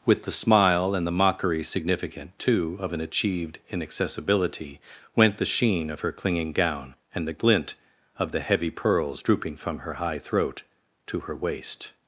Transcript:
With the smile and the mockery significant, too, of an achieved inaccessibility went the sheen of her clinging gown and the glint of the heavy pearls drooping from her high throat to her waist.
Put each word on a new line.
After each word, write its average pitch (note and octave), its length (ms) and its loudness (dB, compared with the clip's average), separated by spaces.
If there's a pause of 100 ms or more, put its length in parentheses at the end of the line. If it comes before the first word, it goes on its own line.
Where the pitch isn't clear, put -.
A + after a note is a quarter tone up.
With G#2+ 200 4
the F#2+ 80 -4
smile F#2+ 640 4
and F2+ 100 0
the F2 60 0
mockery F2+ 500 2
significant, D#2+ 760 -4
too, F2+ 400 0
of F#2 120 -4
an E2 100 -4
achieved E2 580 -4 (100)
inaccessibility E2 1120 -2 (340)
went A2 220 6
the - 80 0
sheen F2 460 0
of C#2+ 80 -8
her E2+ 120 -2
clinging E2 420 -2
gown D2+ 420 -2 (180)
and E2 140 -2
the D#2+ 100 -6
glint A2 380 2 (420)
of F2+ 140 -2
the E2 80 -2
heavy E2 320 0
pearls E2 500 0
drooping E2 380 0
from D#2+ 220 -6
her D#2 160 -8
high D#2+ 240 -4
throat E2 440 -2 (440)
to E2+ 140 -4
her D#2+ 140 -8
waist. - 560 -6 (160)